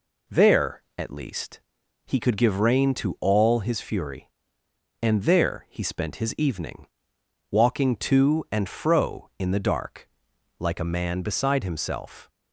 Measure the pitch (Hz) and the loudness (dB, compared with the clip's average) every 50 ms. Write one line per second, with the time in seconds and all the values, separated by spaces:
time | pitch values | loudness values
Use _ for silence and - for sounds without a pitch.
0 | _ _ _ _ _ _ 101 127 202 220 147 85 71 67 - - _ _ _ - | _ _ _ _ _ _ 2 6 6 6 6 4 2 0 -6 -12 _ _ _ -10
1 | 80 - 65 73 67 52 - - - - - - _ _ _ _ _ _ _ _ | -10 -8 -8 -10 -10 -10 -10 -10 -12 -12 -16 -20 _ _ _ _ _ _ _ _
2 | _ - - 123 - 127 110 98 120 110 95 98 107 117 123 131 139 135 127 - | _ -4 -4 0 2 0 2 4 2 2 4 4 2 2 4 4 2 2 0 0
3 | - 85 - _ - 95 98 104 107 113 120 117 98 110 117 - - - - 95 | -2 -4 -4 _ 0 2 4 4 4 4 2 0 -2 -4 -6 -6 -6 -4 -4 -4
4 | 78 71 67 65 - _ _ _ _ _ _ _ _ _ _ _ _ _ _ _ | -4 -4 -8 -12 -14 _ _ _ _ _ _ _ _ _ _ _ _ _ _ _
5 | - 113 110 104 98 143 180 180 117 67 50 - - _ _ - 101 - - - | 0 0 0 2 2 2 4 4 2 0 -2 -8 -16 _ _ -8 -8 -6 -4 -6
6 | 82 78 - - 110 110 - - 151 143 104 92 80 - - - - _ _ _ | -6 -6 -4 -6 -6 -6 -4 -2 -2 -2 -2 -4 -8 -10 -10 -16 -20 _ _ _
7 | _ _ _ _ _ _ _ _ _ _ - 104 117 120 - - 139 131 120 - | _ _ _ _ _ _ _ _ _ _ 2 4 4 4 2 0 0 0 0 -2
8 | - - 135 135 135 143 151 160 - _ - 107 101 - - - - 156 170 151 | 0 2 4 4 4 4 2 0 -2 _ -2 -2 -2 -4 -6 -4 0 2 2 2
9 | 95 62 50 - - _ _ _ 92 92 95 101 95 110 85 62 - - _ - | 2 -2 -6 -10 -16 _ _ _ -2 -2 -2 0 0 0 -2 -2 -4 -8 _ -20
10 | - _ _ _ _ _ _ _ _ _ _ _ 90 85 85 - 82 85 85 87 | -20 _ _ _ _ _ _ _ _ _ _ _ -4 -4 -2 -2 -2 -2 -2 -2
11 | 90 87 87 92 87 104 98 - - 135 139 135 95 92 82 76 - - 73 53 | -2 -2 -2 -4 -4 -4 -4 -2 -2 0 0 -2 -2 -4 -4 -4 -4 -6 -6 -8
12 | 50 - - - - _ _ _ _ _ | -8 -14 -18 -20 -20 _ _ _ _ _